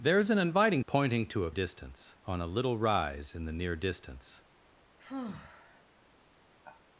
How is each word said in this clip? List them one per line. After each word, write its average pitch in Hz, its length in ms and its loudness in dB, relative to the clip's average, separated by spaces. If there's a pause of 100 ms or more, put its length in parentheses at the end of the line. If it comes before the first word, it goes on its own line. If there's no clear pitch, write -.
"There's 240 280 4
an 208 80 6
inviting 180 480 4
pointing 120 420 2
to 98 160 0
a 82 60 -2
distance 78 760 -6
on 90 160 -2
a 85 60 -4
little 117 320 0
rise 80 560 0
in 82 100 -6
the 80 60 -4
near 85 240 -2
distance. 80 680 -6 (2500)